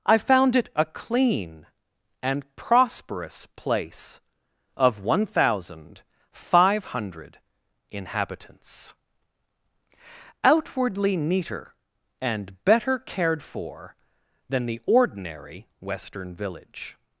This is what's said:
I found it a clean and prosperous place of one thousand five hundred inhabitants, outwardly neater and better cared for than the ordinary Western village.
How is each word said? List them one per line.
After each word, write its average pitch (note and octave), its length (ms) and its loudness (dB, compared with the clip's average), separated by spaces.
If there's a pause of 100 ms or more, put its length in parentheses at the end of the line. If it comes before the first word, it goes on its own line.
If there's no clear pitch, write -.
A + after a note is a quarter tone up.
I A3 120 6
found C4 380 4
it - 200 2
a D#3 80 2
clean D3 840 -2 (560)
and C#3 200 -2 (120)
prosperous D#3+ 1000 0
place - 640 -4 (560)
of A#2+ 260 4
one C#3 260 2
thousand F#2+ 760 -2 (300)
five F#3+ 540 2
hundred F2 520 -8 (540)
inhabitants, - 1040 -8 (1500)
outwardly A#3 760 2
neater D#3 580 -4 (440)
and G#2 460 -6
better A#3 320 2
cared E3 460 -4
for E2 520 -10 (540)
than B2+ 160 0
the A#2 220 -4
ordinary F#2 800 0 (120)
Western F#2+ 540 -8
village. F2 640 -10 (240)